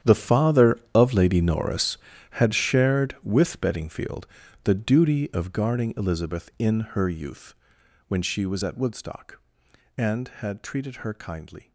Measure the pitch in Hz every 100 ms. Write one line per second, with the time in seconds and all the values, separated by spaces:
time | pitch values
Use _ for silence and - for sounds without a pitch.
0 | 113 107 - 123 156 147 120 - _ 110
1 | 123 110 90 90 85 78 - 80 - -
2 | - - - - 117 110 - 131 131 139
3 | 139 - - 113 170 - 95 80 80 -
4 | - - - - - _ - 98 110 139
5 | 160 147 143 - 90 98 110 120 117 110
6 | 95 82 82 85 - _ 110 110 107 104
7 | 92 80 71 - - _ _ _ _ _
8 | _ 95 87 - 95 95 92 - 127 -
9 | - - - - _ _ _ _ _ -
10 | 110 110 127 - 107 101 - 139 139 123
11 | 110 107 - 80 78 80 _